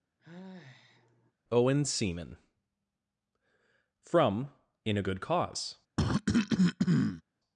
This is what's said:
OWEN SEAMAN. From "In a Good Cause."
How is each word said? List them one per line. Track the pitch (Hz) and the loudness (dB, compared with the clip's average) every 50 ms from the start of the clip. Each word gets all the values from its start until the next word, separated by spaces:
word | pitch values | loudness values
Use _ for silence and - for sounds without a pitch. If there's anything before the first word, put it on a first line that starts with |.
| _ _ _ _ _ 160 170 180 185 190 185 180 151 131 127 - - _ _ _ _ _ _ _ _ _ _ _ _ _ | _ _ _ _ _ -20 -20 -18 -18 -16 -18 -18 -20 -20 -20 -20 -20 _ _ _ _ _ _ _ _ _ _ _ _ _
OWEN | 113 120 123 131 139 143 147 | 2 2 4 4 2 2 0
SEAMAN. | - - - 113 95 82 87 80 62 - - _ _ _ _ _ _ _ _ _ _ _ _ _ _ _ _ _ _ _ _ _ _ _ _ _ _ _ _ _ _ _ _ | -2 -2 -2 -2 -2 -2 -6 -10 -12 -16 -20 _ _ _ _ _ _ _ _ _ _ _ _ _ _ _ _ _ _ _ _ _ _ _ _ _ _ _ _ _ _ _ _
From | _ - - 170 147 110 98 110 139 143 _ _ _ _ _ _ _ | _ 0 2 4 4 4 2 -2 -6 -8 _ _ _ _ _ _ _
"In | 110 101 | -2 -2
a | 104 | 0
Good | 92 95 95 95 | 0 -2 -4 -4
Cause." | - - 160 180 123 87 - - - - - _ _ _ _ - - - - - _ - - 233 202 - 220 185 185 170 - _ 185 185 160 135 120 107 92 80 _ _ _ _ _ _ _ | -4 -2 -2 -2 -2 -2 -6 -10 -10 -10 -12 _ _ _ _ -2 0 0 0 -2 _ 0 0 0 0 0 2 4 4 2 4 _ 2 2 4 2 2 0 -4 -6 _ _ _ _ _ _ _